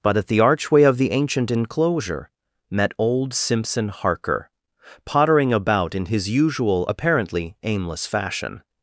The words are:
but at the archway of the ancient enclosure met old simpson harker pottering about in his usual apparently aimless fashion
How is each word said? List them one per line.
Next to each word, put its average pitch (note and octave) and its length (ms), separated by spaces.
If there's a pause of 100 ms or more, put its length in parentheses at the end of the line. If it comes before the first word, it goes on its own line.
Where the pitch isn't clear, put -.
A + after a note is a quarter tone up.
but G2+ 140
at G2+ 100
the A2 120
archway D3 440
of C3+ 140
the B2+ 140
ancient B2+ 400
enclosure A#2 760 (400)
met G2+ 280
old B2+ 360
simpson A2+ 560
harker E2 600 (560)
pottering D3 480
about G2 400
in F#2+ 140
his G2 220
usual A#2+ 580
apparently G2+ 760
aimless F#2 440
fashion - 560 (200)